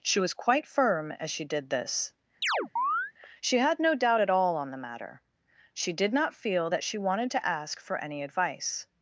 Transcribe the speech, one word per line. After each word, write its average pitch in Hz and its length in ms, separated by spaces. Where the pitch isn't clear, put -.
She - 180
was 180 140
quite 262 320
firm 170 460
as 156 180
she - 160
did 143 240
this. - 440
She - 160
had 302 220
no 320 160
doubt 233 260
at 202 100
all 185 280
on 139 140
the 135 60
matter. 120 440
She - 200
did 196 200
not 294 220
feel 175 360
that - 140
she - 140
wanted 202 340
to - 140
ask 151 340
for - 180
any 147 260
advice. - 640